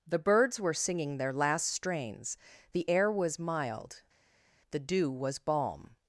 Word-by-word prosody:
The 170 - +1
birds 225 +8 +5
were 175 -5 +1
singing 155 -4 -1
their 130 0 -1
last 145 +3 +2
strains, 150 - -3 0.4
"The 175 -1 -1
air 190 +4 +5
was 175 -6 0
mild, 155 -10 -5 0.7
the 150 - -2
dew 170 +4 +1
was 135 +1 -4
balm." 145 -6 -2
160 Hz, 150 wpm, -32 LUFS, 140-180 Hz, 0.7 s, birds